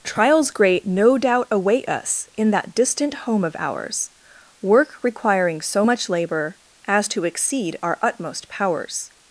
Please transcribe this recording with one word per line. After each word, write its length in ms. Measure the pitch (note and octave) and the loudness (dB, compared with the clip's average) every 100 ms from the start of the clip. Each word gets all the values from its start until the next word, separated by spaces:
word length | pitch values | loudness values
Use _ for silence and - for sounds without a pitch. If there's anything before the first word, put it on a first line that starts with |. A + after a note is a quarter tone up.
"Trials 460 | - - A#3 D#4+ C#4+ | -6 2 4 4 2
great 380 | - G3 F3+ F#3+ | 2 2 2 0
no 320 | F#3 A3 C4 | 4 4 4
doubt 280 | B3+ B3 A#3 | 2 0 0
await 360 | G#3 F#3 B3 - | 0 2 0 0
us 400 | C#3 - - - | -6 -4 -6 -6
In 140 | - A3 | 0 2
that 240 | G3 - | 2 0
distant 400 | G3 - - D4 | 0 0 0 -4
home 300 | - - A3 | -4 -2 -2
of 120 | E3+ - | -2 -4
ours; 540 | D3+ G#2+ - - - _ - - - _ | -6 -6 -8 -8 -10 _ -20 -20 -20 _
Work 420 | F#3+ A3+ D4+ - | 4 4 4 -2
requiring 580 | B3 A3+ A3 F#3+ F3 D#3+ | -4 -2 0 2 0 -2
so 240 | - G3 | -2 0
much 240 | A3 A#3+ - | 2 0 -2
labor, 520 | F3 E3+ D#3+ D3+ - _ _ - | -2 -2 -4 -6 -10 _ _ 0
As 220 | G3+ G#3 | 0 0
to 160 | G#3+ | -2
exceed 540 | E3+ - - C4+ F3 - | -4 -4 -4 -2 -4 -4
our 160 | - - | -4 -2
utmost 440 | A#3+ - E3 - - | -2 -4 -10 -10 -14
powers. 640 | - G3 D#3 - - - _ _ | -4 -2 -2 -6 -10 -12 _ _